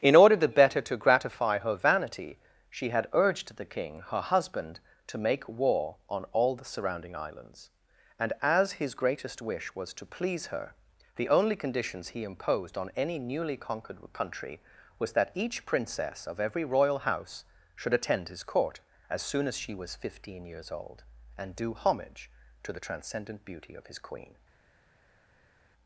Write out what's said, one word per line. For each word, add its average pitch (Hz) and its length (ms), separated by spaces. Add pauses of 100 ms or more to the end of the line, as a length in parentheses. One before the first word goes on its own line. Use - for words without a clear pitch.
In 139 140
order 208 200
the 165 120
better 135 340
to 123 160
gratify 117 640
her 107 160
vanity 139 640 (320)
she - 180
had 113 240
urged 180 420
the - 140
king, 80 400
her 104 120
husband, 95 580 (260)
to - 120
make 113 300
war 113 500 (120)
on 98 220
all 123 240
the 120 100
surrounding 90 500
islands, 76 540 (500)
and 113 220
as 180 380
his 139 160
greatest 139 480
wish 104 340
was 95 160
to - 140
please 175 400
her, 58 280 (420)
the 120 120
only 202 260
conditions 120 560
he 117 140
imposed 98 540
on 95 180
any 156 220
newly 139 400
conquered 110 400 (160)
country - 480 (360)
was 117 140
that 101 220
each 226 320
princess - 600
of 85 140
every 110 240
royal 139 360
house 95 440 (320)
should 120 180
attend 101 360
his 90 140
court 90 360 (300)
as 90 120
soon 143 260
as 120 100
she - 160
was 92 220
fifteen 95 500
years 82 260
old, - 320 (340)
and 95 180
do 113 180
homage - 560 (340)
to - 80
the - 140
transcendent 104 580
beauty 85 300
of - 140
his - 100
queen. - 420 (1500)